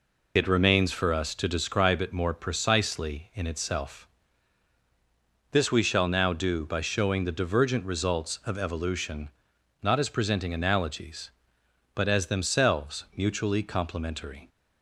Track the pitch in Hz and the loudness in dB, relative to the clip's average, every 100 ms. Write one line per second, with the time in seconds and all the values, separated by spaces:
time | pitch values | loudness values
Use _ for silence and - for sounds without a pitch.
0 | _ _ _ 95 85 92 98 98 92 - | _ _ _ 0 4 4 6 6 2 0
1 | 90 80 78 - 95 85 - 104 95 90 | 0 0 -2 -4 -2 -2 -2 2 2 2
2 | 92 90 85 82 - 85 - 110 104 - | -2 -2 -2 -2 -6 -4 2 2 2 -4
3 | 80 76 80 - 82 78 - 80 71 - | -6 -8 -12 -6 -6 -4 -4 -4 -6 -14
4 | - _ _ _ _ _ _ _ _ _ | -20 _ _ _ _ _ _ _ _ _
5 | _ _ _ _ _ 143 131 120 104 101 | _ _ _ _ _ 2 4 4 4 2
6 | 90 90 92 82 92 85 78 82 80 - | 2 2 2 2 0 -2 -2 -4 -2 0
7 | 101 95 87 82 87 107 131 123 95 87 | 2 2 -2 -2 0 2 2 0 -2 -2
8 | 90 85 82 - - 101 92 82 90 90 | 0 0 -2 -8 -6 -4 -4 -2 -2 -2
9 | - 76 76 _ _ _ _ _ 101 131 | -6 -8 -10 _ _ _ _ _ 0 0
10 | 135 - 104 101 87 82 90 101 87 - | 0 -2 0 0 -2 -2 2 2 0 -6
11 | 78 80 - _ _ _ _ _ _ - | -14 -14 -18 _ _ _ _ _ _ -2
12 | 101 101 90 98 90 - 131 80 73 - | 2 2 2 -2 0 4 4 2 -4 -14
13 | - - 101 - 107 101 - 95 87 87 | -12 -2 -2 0 0 0 0 -4 -2 -4
14 | 82 80 78 73 - _ _ _ | -6 -6 -10 -14 -20 _ _ _